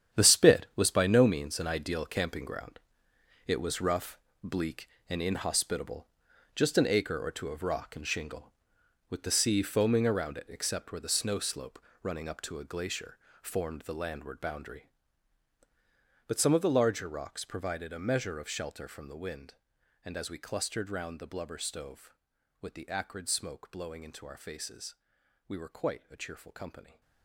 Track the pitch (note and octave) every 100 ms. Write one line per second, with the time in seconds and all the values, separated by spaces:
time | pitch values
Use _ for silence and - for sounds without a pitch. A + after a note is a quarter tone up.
0 | _ - - - E3+ - - - F#2+ G2
1 | F#2 A#2 B2 D#2 C#2+ - E2 D#2+ D#2 E2
2 | D2+ - E2+ D#2 - - - - _ _
3 | _ _ _ _ - F#2 E2+ - F2+ F2
4 | - - _ _ F#2 F#2 E2 - - _
5 | _ E2+ F2 F#2+ E2+ - - E2 C2+ D2
6 | - _ _ _ _ - D3 - C#3+ G#2
7 | - D#2 D#2+ - D#2+ D2+ F2+ D#2 - D#2+
8 | D#2 - D2+ E2+ - _ _ _ _ _
9 | _ - F2+ - A#2 G2+ F#2+ G#2+ A2 A#2
10 | A#2 G2 D2+ D2 - - - F2 - E2+
11 | D#2 - G#2+ G2+ - - C2 - _ _
12 | F#2+ E2 D#2 D#2 - D#2+ C#2+ F2 F2+ -
13 | - - _ - - G2 E2 D2+ - D#2
14 | E2+ D2+ C#2 C2 E2 D2+ C#2 - - _
15 | _ _ _ _ _ _ _ _ _ _
16 | _ _ - A#2 C#3+ D#3+ F3+ B2+ A#2 G#2
17 | F2+ D2 C#2 - - F#2+ F#2 E2+ E2 E2+
18 | G2 C3 G#2+ D2+ - - D2 - C#2+ -
19 | C#2+ D2+ F#2 C#2+ C2+ _ _ _ _ _
20 | F2 E2+ D2+ E2 - G2+ - A2+ G2 G2
21 | E2+ E2 D#2+ F2+ E2 D#2 - E2 C#2 C2
22 | - _ _ _ _ _ - - - F#2+
23 | - G2 F2 - F2 C#2+ - F2+ E2+ D#2+
24 | D#2 - C#2+ C#2+ - D#2 - - - -
25 | _ _ _ _ _ F#2+ D#2+ - D3 -
26 | _ - - D#2 - - F2+ - - _
27 | _ _